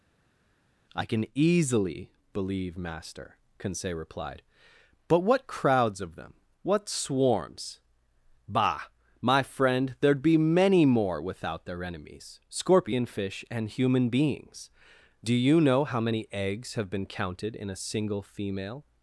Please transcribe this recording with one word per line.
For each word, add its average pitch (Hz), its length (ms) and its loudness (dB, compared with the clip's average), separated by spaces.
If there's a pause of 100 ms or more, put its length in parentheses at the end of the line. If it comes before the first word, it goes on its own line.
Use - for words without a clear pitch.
(960)
"I 92 100 -4
can 110 300 -2
easily 131 760 2 (220)
believe 95 460 -4
master," 82 580 -12 (220)
Conseil 90 360 -6
replied. 80 460 -10 (680)
"But 170 140 4
what 202 260 2
crowds 120 540 2
of 85 140 -8
them! 73 200 -18 (280)
What 202 260 -2
swarms!" 123 920 -2 (640)
"Bah! 101 400 0 (340)
My 131 220 2
friend, 131 580 0
there'd 143 220 4
be 160 140 4
many 170 480 4
more 104 360 2
without 82 460 -8
their 87 160 -8
enemies, 76 680 -14
scorpionfish 123 1000 0
and 113 180 -6
human 127 400 2
beings! 127 600 -2 (520)
Do 117 120 2
you 139 260 4
know 139 240 4
how 123 160 -4
many 113 300 -2
eggs 101 440 -6
have 104 140 -4
been 98 160 -4
counted 101 500 -6
in 101 140 -10
a 92 80 -8
single 104 460 -6
female?" 101 640 -8 (180)